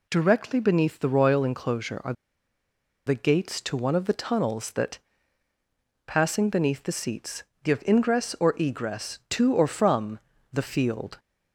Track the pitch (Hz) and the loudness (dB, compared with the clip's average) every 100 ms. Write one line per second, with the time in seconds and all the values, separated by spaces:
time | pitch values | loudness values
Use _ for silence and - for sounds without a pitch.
0 | _ 170 165 233 - 254 214 170 156 - | _ 2 4 2 2 0 2 4 2 0
1 | 139 135 135 139 131 127 - 117 - 110 | 0 4 4 4 0 -2 -4 -4 -4 -8
2 | 127 123 _ _ _ _ _ _ _ _ | -8 -10 _ _ _ _ _ _ _ _
3 | - 135 - 160 - - - 131 127 170 | -4 0 2 2 0 -10 -6 -2 0 0
4 | 185 - - 233 123 110 - - 123 - | -2 -4 -2 -2 -2 -4 -6 -4 -4 -8
5 | _ _ _ _ _ _ _ _ _ _ | _ _ _ _ _ _ _ _ _ _
6 | - 156 160 - 208 196 147 139 - - | -2 0 0 0 0 2 0 -2 -6 -6
7 | - 113 - - - _ 151 143 - 220 | -6 -8 -10 -14 -16 _ -2 -2 2 2
8 | 233 233 - - 165 - 151 117 113 107 | 2 -2 -4 0 0 2 -4 -2 -6 -6
9 | - - _ - 247 240 151 - 208 123 | -10 -14 _ 0 2 4 2 4 2 2
10 | 107 107 _ _ _ 135 - - 123 110 | -2 -10 _ _ _ -6 -2 0 0 -2
11 | - - _ _ _ | -10 -14 _ _ _